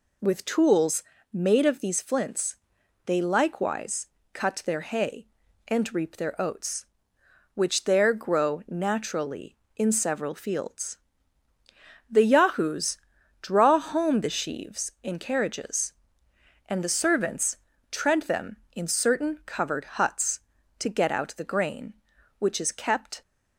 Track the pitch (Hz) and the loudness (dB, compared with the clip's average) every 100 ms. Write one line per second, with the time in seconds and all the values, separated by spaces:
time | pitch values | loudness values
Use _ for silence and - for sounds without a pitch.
0 | _ _ 202 180 - - 320 180 160 - | _ _ 0 0 -2 4 6 6 4 -2
1 | _ _ _ 185 180 226 294 269 190 180 | _ _ _ -2 4 4 4 0 -4 -4
2 | - 262 180 - - - _ _ _ _ | -2 -2 -2 -6 -8 -10 _ _ _ _
3 | - 180 175 196 311 - - - - - | -2 0 2 2 2 0 -4 -4 -6 -10
4 | - _ _ - 196 190 - 156 165 226 | -10 _ _ -2 -2 -2 -4 -4 -4 -4
5 | 208 - - _ _ _ - 233 220 196 | -4 -6 -20 _ _ _ -2 0 0 -2
6 | 160 - 165 - 175 - - - - _ | -4 -4 -6 -2 -4 -4 -8 -10 -12 _
7 | _ _ _ _ _ - 180 - - 190 | _ _ _ _ _ -2 0 0 2 4
8 | 214 220 - 165 151 151 - 175 196 220 | 4 2 0 2 2 -2 -6 -4 -2 -2
9 | 214 165 147 135 - _ _ - 220 214 | -4 -4 -4 -8 -14 _ _ 0 2 2
10 | 170 151 147 156 - 170 - - - - | 0 -2 -6 -6 -4 -4 -6 -10 -12 -12
11 | _ _ _ _ _ _ _ _ - - | _ _ _ _ _ _ _ _ -20 -20
12 | _ 220 220 277 370 - 156 151 - - | _ 4 8 6 6 2 -2 -2 -6 -8
13 | _ _ _ _ - 196 240 320 - 311 | _ _ _ _ 0 6 6 6 2 0
14 | 330 247 156 - - - - - - _ | 2 2 0 -4 -8 -10 -10 -10 -10 _
15 | - 175 - 262 196 - - - - _ | -8 -8 -4 -2 -2 -4 -6 -6 -6 _
16 | _ _ _ _ _ _ _ 190 175 - | _ _ _ _ _ _ _ -4 -2 0
17 | 330 320 180 - - - _ _ _ - | 2 2 0 -2 -4 -4 _ _ _ -2
18 | 285 320 - 143 90 - _ - 170 - | 2 2 2 -4 -4 -16 _ -8 -4 0
19 | 233 254 302 302 - - 156 147 - - | 2 2 -2 -6 -10 -4 -2 -2 -6 -2
20 | 190 - - - _ _ _ _ 233 214 | -2 0 -4 -4 _ _ _ _ -4 0
21 | 170 113 151 - 160 196 165 - - - | 0 0 -6 -10 -4 -2 -2 -6 -14 -18
22 | _ _ _ _ 196 - 160 - - 220 | _ _ _ _ -2 0 -6 -4 -2 -2
23 | - - _ _ _ | -2 -16 _ _ _